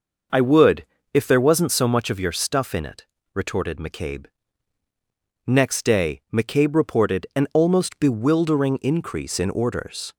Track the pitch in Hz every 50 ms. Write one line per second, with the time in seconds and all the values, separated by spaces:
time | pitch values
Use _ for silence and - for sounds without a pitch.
0 | _ _ _ _ _ _ - 135 127 123 147 156 147 104 85 78 - _ _ _
1 | _ _ - 143 - - 135 127 123 147 165 160 175 143 - - 131 120 120 120
2 | - - 110 95 92 87 - - - - - 139 127 - - 90 76 64 - -
3 | _ _ _ _ _ _ _ 98 95 - - 98 82 85 78 78 80 78 - -
4 | 87 71 71 69 71 _ _ _ _ _ _ _ _ _ _ _ _ _ _ _
5 | _ _ _ _ _ _ _ _ _ - 123 139 131 - - - - 120 113 98
6 | 87 78 71 - _ _ - 113 110 - - 143 147 151 143 160 143 - - 117
7 | 107 98 98 92 - - _ 139 143 - _ 156 165 175 180 185 175 - - _
8 | 156 139 120 107 113 143 160 160 170 156 156 139 139 135 135 - - 127 156 170
9 | 165 - - 80 69 - - - 87 95 - 107 117 120 - 80 - - - -
10 | - - _